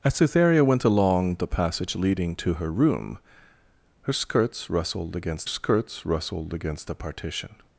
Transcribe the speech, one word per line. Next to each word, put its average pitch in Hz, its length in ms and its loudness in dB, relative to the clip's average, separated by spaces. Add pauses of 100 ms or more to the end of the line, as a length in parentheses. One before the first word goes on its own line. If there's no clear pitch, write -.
As 135 120 2
Cytherea 165 500 6
went 131 180 4
along 92 520 4
the 87 100 -2
passage 87 500 -2
leading 92 420 0
to 87 180 0
her 80 160 -4
room 82 480 0 (840)
her 135 80 -2
skirts - 540 -2
rustled 85 480 -4
against 80 320 -6
skirts - 560 -2
rustled 80 500 -4
against 80 340 -6
the 82 100 -8
partition. - 600 -10 (240)